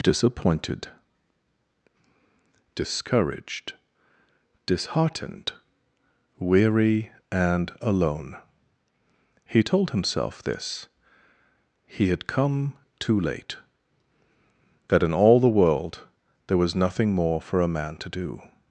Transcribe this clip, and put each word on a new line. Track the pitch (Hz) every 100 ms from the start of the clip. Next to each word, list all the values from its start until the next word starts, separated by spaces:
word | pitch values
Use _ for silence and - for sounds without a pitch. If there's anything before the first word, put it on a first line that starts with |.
Disappointed, | 80 76 123 - 87 80 - - - - _ _ _ _ _ _ _ _ _ _ _ _ _ _ _ _ _
discouraged, | - - - - 123 78 65 - - - - _ _ _ _ _ _ _ _
disheartened, | - 90 - 160 160 - - 90 - - _ _ _ _ _ _ _ _
weary | 90 92 110 110 110 107 107 - _
and | 95 87 87 87 -
alone, | 113 98 82 76 69 - _ _ _ _ _ _ _ _ _ _
he | _ 113
told | - 185 190
himself | 104 - - 57 -
this | 62 - - - - _ _ _ _ _ _ _ _ _
he | _ - 95
had | 87
come | - - 143 139 139 - _ _
too | - 107
late | 78 62 - - _ _ _ _ _ _ _ _ _ _ _ _ -
that | 87
in | 82
all | 82 104 120
the | 123
world | 107 85 73 85 - - _ _ _ -
there | 92
was | 87
nothing | 92 92 - 110
more | 95 82 80
for | - 92
a | 87
man | 80 76 80
to | 90
do. | 92 85 57 - _ _